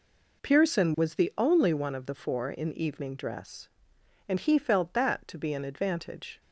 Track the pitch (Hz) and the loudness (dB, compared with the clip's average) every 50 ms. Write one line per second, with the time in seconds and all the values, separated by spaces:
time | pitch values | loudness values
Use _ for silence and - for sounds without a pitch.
0 | _ _ _ _ _ _ _ _ - - 285 294 320 320 - 214 175 165 156 160 | _ _ _ _ _ _ _ _ 0 4 6 6 6 6 4 2 2 2 2 2
1 | 165 156 - - 170 - _ - 220 294 359 339 254 175 160 143 143 143 135 131 | 0 0 2 0 0 0 _ 0 2 4 4 4 4 4 2 0 -2 -4 -4 -6
2 | 131 135 139 - - 156 131 123 120 - - - 156 160 - - 165 156 - - | -6 -8 -10 -6 -4 -2 -2 -2 -2 -4 -4 -4 -6 -6 -4 -4 -4 -4 -4 -6
3 | 143 135 135 135 - 120 110 107 - - - - - _ _ _ _ _ _ _ | -8 -8 -6 -6 -6 -6 -6 -6 -12 -14 -18 -20 -20 _ _ _ _ _ _ _
4 | _ _ _ _ _ - 190 185 - - 302 285 - - 214 185 175 - _ 233 | _ _ _ _ _ -4 -4 0 2 2 2 2 4 2 2 2 2 0 _ -2
5 | 269 240 - - - - - 151 165 151 147 139 139 139 139 - 196 196 175 165 | 0 0 -2 -4 -8 -14 -10 -6 -4 -4 -4 -4 -4 -8 -4 -4 -2 -2 -2 -4
6 | - - - - - - - _ _ _ | -6 -10 -12 -12 -12 -16 -16 _ _ _